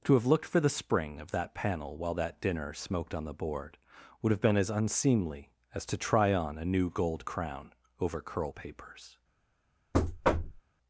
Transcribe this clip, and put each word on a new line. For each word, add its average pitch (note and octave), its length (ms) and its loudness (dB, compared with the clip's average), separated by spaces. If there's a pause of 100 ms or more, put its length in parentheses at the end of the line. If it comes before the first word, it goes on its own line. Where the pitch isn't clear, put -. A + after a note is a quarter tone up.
To - 80 8
have A#2 120 6
looked D3+ 200 4
for - 140 0
the D3 100 4
spring D2+ 520 -2
of D#2+ 80 -12
that F2 240 -2
panel D2+ 420 -2
while E2+ 200 -4
that E2 260 -4
dinner D#2 320 -2
smoked - 400 -6
on D#2 120 -4
the D2+ 100 -8
board D2 420 -6 (440)
would A2 100 2
have G2+ 100 2
been G#2+ 160 6
as G2 140 2
unseemly G#2 840 0 (220)
as - 100 -6
to - 120 -4
try G#2 360 4
on D#2 240 0
a E2 80 -6
new F#2 240 2
gold E2 340 -2
crown D2 500 -8 (260)
over E2+ 200 -2
curl D2+ 320 -4
papers. - 720 -16 (1700)